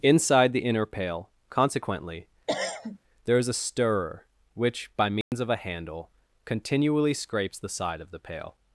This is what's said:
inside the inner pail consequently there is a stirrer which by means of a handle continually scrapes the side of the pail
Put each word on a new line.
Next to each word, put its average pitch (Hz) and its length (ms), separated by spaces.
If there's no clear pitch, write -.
inside 135 480
the 120 140
inner 113 220
pail 90 420
consequently 85 720
there 120 140
is 123 100
a 120 40
stirrer 101 760
which - 420
by 104 140
means 110 320
of 117 80
a 117 80
handle 82 540
continually 147 720
scrapes - 420
the 98 120
side 85 300
of 78 120
the 82 80
pail 80 380